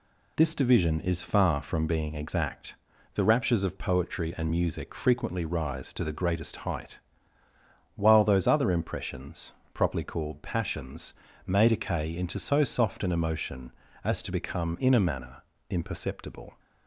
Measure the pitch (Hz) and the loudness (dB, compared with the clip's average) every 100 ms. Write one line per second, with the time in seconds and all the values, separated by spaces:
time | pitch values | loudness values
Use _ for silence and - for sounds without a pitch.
0 | _ _ _ - 160 - 123 117 85 78 | _ _ _ 2 2 4 6 6 6 2
1 | 87 87 - 104 92 73 - 80 78 80 | 0 0 2 2 4 2 0 -2 0 0
2 | 78 76 78 87 76 - - - _ _ | -2 -4 -2 -2 -2 -6 -16 -18 _ _
3 | _ - 98 117 - 110 95 - - 90 | _ 0 2 2 2 0 0 -4 0 0
4 | 85 - 82 82 80 85 87 80 69 - | 0 -4 -4 -2 -2 0 0 -2 -10 -2
5 | 127 123 95 90 80 82 76 67 64 - | 0 0 -2 -4 -4 -2 -2 -6 -8 -4
6 | 78 76 87 82 80 - 92 76 - - | -4 -2 -2 -2 -4 -4 -6 -6 -8 -18
7 | _ _ _ _ _ _ _ _ _ - | _ _ _ _ _ _ _ _ _ 2
8 | 104 110 104 98 117 143 120 87 - 71 | 6 6 6 4 4 2 2 2 0 -6
9 | - 65 69 - - _ _ - 90 92 | -8 -10 -10 -8 -10 _ _ -2 0 0
10 | 80 85 78 76 - 113 107 - 65 73 | -4 -4 -4 -8 -4 -4 -4 -6 -8 -4
11 | - - - - - 95 113 113 - 85 | -6 -6 -20 -16 -2 2 4 2 0 -2
12 | 78 82 90 101 - 147 143 - 110 - | -2 -4 -4 -4 0 2 2 2 0 0
13 | 92 85 82 80 - 67 64 - _ - | -2 0 0 -2 -6 -8 -12 -16 _ -6
14 | - 101 - 90 - 87 82 85 131 123 | -2 -2 -2 -4 -4 -4 -2 0 2 4
15 | 90 67 62 - _ _ _ 90 82 - | 2 -2 -8 -18 _ _ _ -4 -2 -2
16 | 98 - - - - - _ _ | -4 -6 -12 -12 -16 -18 _ _